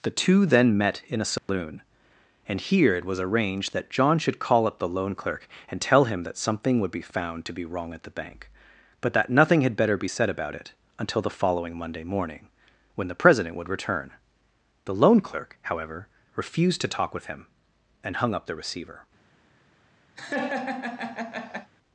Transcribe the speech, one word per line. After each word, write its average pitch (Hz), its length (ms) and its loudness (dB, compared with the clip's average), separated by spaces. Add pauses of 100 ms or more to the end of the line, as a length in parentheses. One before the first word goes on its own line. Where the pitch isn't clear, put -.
The - 60 0
two 190 360 4
then 123 320 6
met 101 300 0
in 113 140 -4
a 104 100 -2
saloon, 87 520 -4 (640)
and 98 120 -2
here 147 360 4
it 87 100 -4
was 92 140 -2
arranged 95 540 0
that - 180 -6
John 143 260 4
should - 220 -2
call 117 260 4
up 104 140 -2
the 92 100 -2
loan 95 240 -4
clerk - 340 -8 (220)
and 98 100 -8
tell 135 260 6
him 98 180 -4
that - 140 -10
something 117 420 0
would 98 100 0
be 85 140 -8
found 85 420 -6
to 90 80 -10
be 87 120 -8
wrong 85 280 -8
at 78 80 -16
the - 80 -16
bank, - 400 -12 (500)
but 120 140 0
that - 160 2
nothing 156 320 6
had 127 140 0
better 107 220 2
be 92 120 -4
said 110 220 0
about 78 260 -6
it - 180 -16 (260)
until 110 220 -2
the 101 80 -4
following 87 480 -2
Monday 82 280 -10
morning, 87 420 -6 (480)
when 95 140 -4
the 90 60 -8
president 95 420 4
would 85 120 -8
return. 87 420 -4 (760)
The 98 100 -4
loan 180 240 8
clerk, - 440 -6
however, 80 440 -8 (300)
refused - 440 0
to - 60 -2
talk - 260 -4
with - 120 -10
him 71 220 -14 (540)
and 98 160 -8
hung 117 160 -2
up 85 140 -6
the 85 80 -8
receiver. - 500 -12 (3000)